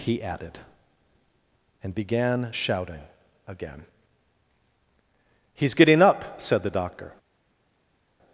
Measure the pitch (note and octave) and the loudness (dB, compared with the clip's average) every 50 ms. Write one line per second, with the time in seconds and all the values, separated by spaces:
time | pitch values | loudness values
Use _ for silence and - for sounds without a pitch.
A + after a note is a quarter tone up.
0 | - A#2 A#2 - G#2+ F#2+ E2+ - E2 E2 - - - - - _ _ _ _ _ | -2 -2 -4 -2 -4 -8 -8 -10 -12 -14 -16 -18 -20 -20 -20 _ _ _ _ _
1 | _ _ _ _ _ _ _ _ _ _ _ _ _ _ _ _ - F#2+ F2+ A2 | _ _ _ _ _ _ _ _ _ _ _ _ _ _ _ _ -12 -8 -6 -6
2 | G#2 F#2+ A2+ A#2 B2 B2 B2 B2 B2 A2+ A#2 - - - G#2+ F#2 F2+ F2+ E2+ D2+ | -2 0 0 0 2 0 0 -2 -4 -6 -6 -6 -2 -2 -2 -2 -4 -8 -12 -16
3 | D2+ D#2+ - _ _ _ _ _ _ - G2 F2+ F2 D#2 C#2 D2+ D#2 - _ _ | -18 -20 -20 _ _ _ _ _ _ -16 -12 -12 -12 -12 -12 -16 -20 -20 _ _
4 | _ _ _ _ _ _ _ _ _ _ _ _ _ _ _ _ _ _ _ _ | _ _ _ _ _ _ _ _ _ _ _ _ _ _ _ _ _ _ _ _
5 | _ _ _ _ _ _ _ _ _ _ _ - C#3+ C3 - - E3 D#3 D#3 D#3+ | _ _ _ _ _ _ _ _ _ _ _ -2 -2 -2 6 6 8 8 8 8
6 | F#3 G3+ - - - - - - - - B2 G#2 F#2+ G2+ E2+ F#2+ F2+ F2+ - - | 8 6 6 2 -6 -14 -14 -10 -2 0 0 0 0 -2 -4 -2 -4 -4 -8 -12
7 | F2+ F2 - - _ _ _ _ _ _ _ _ _ _ _ _ _ _ _ _ | -16 -18 -18 -20 _ _ _ _ _ _ _ _ _ _ _ _ _ _ _ _
8 | _ _ _ _ _ _ | _ _ _ _ _ _